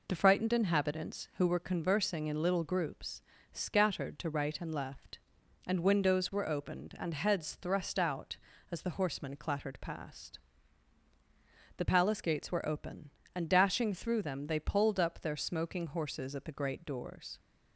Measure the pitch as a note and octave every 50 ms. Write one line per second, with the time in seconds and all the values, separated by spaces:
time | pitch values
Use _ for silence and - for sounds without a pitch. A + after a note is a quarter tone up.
0 | _ - F3+ - - G3 G3 - G#3+ A3 A#3 A#3+ A3 E3+ E3+ D3+ D3+ D3+ D3+ D#3+
1 | E3 F#3 - - - - _ - F3+ E3+ F3 F3 _ - F#3 E3+ D3+ F3+ G3 G#3+
2 | - - - D#3 D3+ D3+ D3+ D3+ D#3+ F3+ F#3 F3 E3 - F3+ F#3 E3 C#3+ - _
3 | - - - - _ _ - - _ _ - - - - - G#3 G#3 G#3+ - -
4 | C#3+ D3 D3 - - D#3+ D3 D3+ D3 D3 D3+ - F3 E3 D#3 D3 C3+ C3 C#3 -
5 | - - - - _ _ _ _ _ _ - _ - - F#3 F3 E3 F#3+ G3+ G3+
6 | F#3 F#3+ F#3 F#3 F#3 - - G3+ - - D#3 C#3+ - - D3+ C3+ C#3+ D#3 - -
7 | - E3+ E3 C#3 D#3 G#3 G#3 F3+ D#3+ - - - - F3 F#3+ G3 F#3 - - G3
8 | F3 D#3 C#3 C#3+ - _ - - - - - - - _ F3 D#3+ - F3+ - -
9 | F#3+ F3 - - - C3+ C#3 - - - C#3+ C#3+ - C#3 C3 - - E3+ D#3+ D#3+
10 | - D3+ - - - - - - _ _ _ _ _ _ _ _ _ _ _ _
11 | _ _ _ _ _ _ _ _ _ _ _ - - - - - F3 - F#3 F3+
12 | F3+ G3+ A3 - - E3+ D#3 D3 - - F3+ E3+ - - D3+ D3+ - - - F3+
13 | C#3 C#3+ _ _ _ - _ F3 E3+ D3+ F3+ F3+ G3 F#3+ - - A#3+ G#3+ F#3+ -
14 | - A3+ A#3 A3+ F3 D3+ C3+ C#3 C#3+ D#3 D#3+ D#3 - - - G3+ G#3+ A3 G3+ F#3
15 | F3 E3+ - - - D#3+ D3+ - - - F3+ D#3+ E3 E3 - F3+ E3+ D3 C#3+ F3
16 | D3+ C#3+ - - C3 C3+ C#3 C#3 - - - - C#3+ C3+ - - - - C#3 B2
17 | A#2+ A2+ - - - - - - _ _ _ _ _ _ _